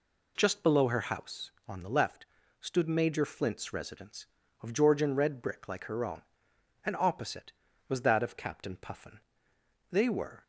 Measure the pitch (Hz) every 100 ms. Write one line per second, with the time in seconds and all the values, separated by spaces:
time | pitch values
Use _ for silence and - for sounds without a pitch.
0 | _ _ _ - 208 - 165 143 131 117
1 | - 90 - - - _ - 95 90 135
2 | 117 - - _ _ _ - 180 160 160
3 | 165 151 143 - 135 107 - 92 76 -
4 | 101 - - _ _ _ 120 117 151 143
5 | 147 135 151 131 - - - 92 - 110
6 | 113 82 _ _ _ _ _ _ - 196
7 | 185 - 117 - - _ _ _ _ 131
8 | 123 110 117 - - - 98 90 - -
9 | - 110 _ _ _ _ _ _ _ 180
10 | 247 143 76 -